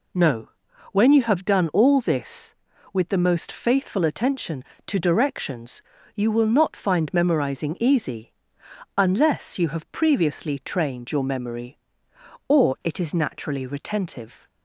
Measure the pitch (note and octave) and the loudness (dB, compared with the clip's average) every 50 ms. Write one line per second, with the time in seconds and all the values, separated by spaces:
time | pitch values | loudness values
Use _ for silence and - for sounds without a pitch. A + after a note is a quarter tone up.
0 | _ _ _ F#3 F3 D#3+ B2 A2 A2 _ _ _ _ _ _ _ - - - F#3+ | _ _ _ 2 2 2 2 0 -8 _ _ _ _ _ _ _ -20 -4 0 2
1 | A3 C4+ C#4+ C#4+ A#3 - G3+ F3+ F#3+ - G3+ F#3+ E3+ D#3+ - G3 A#3 C#4+ C#4 C4+ | 4 6 6 6 4 2 0 0 2 0 2 2 2 2 2 4 4 4 4 2
2 | - - C#3+ B2+ - - - - - - _ _ _ _ _ _ _ - - F#3+ | 2 0 -2 -2 -2 -6 -8 -8 -10 -12 _ _ _ _ _ _ _ -6 -4 -4
3 | F3+ _ G3+ F3+ F3 F3+ F3 E3 - - - - - A#3 C4 C4+ - - - G3 | -2 _ 0 0 2 2 0 0 -4 -10 -16 -4 0 0 0 0 0 -2 -2 0
4 | E3+ D#3 - - A3+ C#4 C4+ B3+ - - D#3 C3 - _ - _ _ - - F#3+ | 0 0 0 0 -2 -2 -2 -2 -6 -8 -8 -8 -10 _ -20 _ _ -4 -4 0
5 | E3+ F3+ E3 G3+ - E3+ _ - - - B2+ A#2 A#2 A#2+ - - _ _ _ _ | 2 2 2 2 2 0 _ -6 -8 -8 -8 -10 -10 -14 -18 -20 _ _ _ _
6 | - - _ - G#3 A3 G#3+ A3+ A3 G#3+ A3+ C#4 D#4 - - - - G3+ F#3 E3+ | -20 -14 _ -2 -2 0 2 2 2 4 4 2 2 2 -2 -6 -2 0 0 0
7 | D#3+ - - F3 F3 F3+ E3+ D#3 C#3+ C#3 C#3 - - C#3+ D3 - A3+ B3+ C#4+ A#3+ | 0 0 0 0 2 2 0 0 0 -2 -4 -4 -4 -6 -4 0 2 2 2 2
8 | - - A#2+ A2 A2+ _ _ _ _ _ _ _ - - - - - _ _ - | 0 -4 -8 -8 -12 _ _ _ _ _ _ _ -20 -20 -20 -20 -20 _ _ 0
9 | F#3+ F3+ F#3 G#3+ D4 D#4+ G3 - - - - - F3 C#3+ C#3 D#3+ - _ - - | 2 2 2 2 2 2 0 -2 -6 -12 -4 -2 -2 -2 -2 -8 -10 _ -4 0
10 | D#4+ D#4+ D4 G3+ E3+ D3+ - - - D#3 C#3+ C3+ _ - - F#3 D#3+ C#3+ B2+ B2 | 2 2 2 2 2 0 0 -4 -6 -6 -6 -6 _ -4 -2 -2 -2 -2 -4 -8
11 | A#2+ - D3+ C#3+ C3+ C3+ C3+ B2+ B2 A#2+ A#2+ A#2+ A#2+ B2 - _ _ _ _ _ | -8 -4 -2 -2 0 0 -2 -4 -4 -6 -6 -8 -8 -10 -14 _ _ _ _ _
12 | _ _ _ _ - - - - _ _ C#4+ D4+ G3 C3+ C3 _ _ E3 - - | _ _ _ _ -20 -20 -20 -20 _ _ 4 4 4 4 2 _ _ -6 -4 -4
13 | F3 D3+ - E3+ D#3 C3+ - - - D3+ C#3+ C3+ C3 B2 C#3+ C#3 - - G#3+ G#3+ | -6 -2 0 -2 -2 -2 -4 -8 -6 -6 -4 -4 -4 -6 -8 -8 -6 -4 -4 -4
14 | F#3+ - - C3 A2+ A2+ - - _ _ _ _ | -4 -4 -8 -10 -12 -14 -16 -20 _ _ _ _